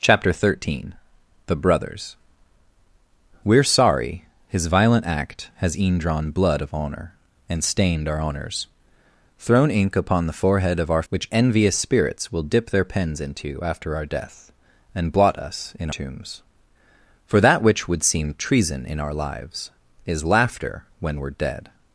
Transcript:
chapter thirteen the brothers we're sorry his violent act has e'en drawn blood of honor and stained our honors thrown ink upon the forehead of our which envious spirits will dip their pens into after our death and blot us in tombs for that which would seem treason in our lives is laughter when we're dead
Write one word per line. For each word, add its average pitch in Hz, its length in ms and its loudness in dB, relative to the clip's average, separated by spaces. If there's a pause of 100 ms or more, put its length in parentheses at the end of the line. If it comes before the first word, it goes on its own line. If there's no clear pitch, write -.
chapter 101 300 4
thirteen - 600 -2 (500)
the 90 100 0
brothers 80 600 0 (1300)
we're 117 200 6
sorry 73 640 2 (220)
his 87 180 -2
violent 107 400 4
act 76 520 -6
has 87 220 -2
e'en 92 200 2
drawn 78 320 -2
blood 85 320 0
of 71 100 -10
honor 76 460 -8 (280)
and 82 160 -4
stained 85 440 0
our 76 120 -2
honors 73 460 -6 (720)
thrown 127 320 4
ink 98 260 0
upon 87 300 0
the 80 80 -4
forehead 92 460 2
of 80 100 -2
our 80 200 2
which - 200 -4
envious 110 460 2
spirits - 560 -2
will 82 100 -2
dip 113 280 0
their 95 140 2
pens 80 360 -4
into 71 420 -8
after 80 320 -6
our 78 100 -4
death 71 460 -10 (460)
and 85 160 -2
blot 98 260 4
us - 400 -12
in 80 120 -4
tombs 73 540 -10 (840)
for 104 140 2
that 127 220 6
which 110 260 2
would 85 160 -2
seem 76 300 -2
treason 80 500 0
in 73 160 -8
our 73 140 -6
lives - 560 -8 (360)
is 80 200 -4
laughter 107 580 0 (160)
when 73 220 -4
we're 69 80 -6
dead 69 400 -6 (240)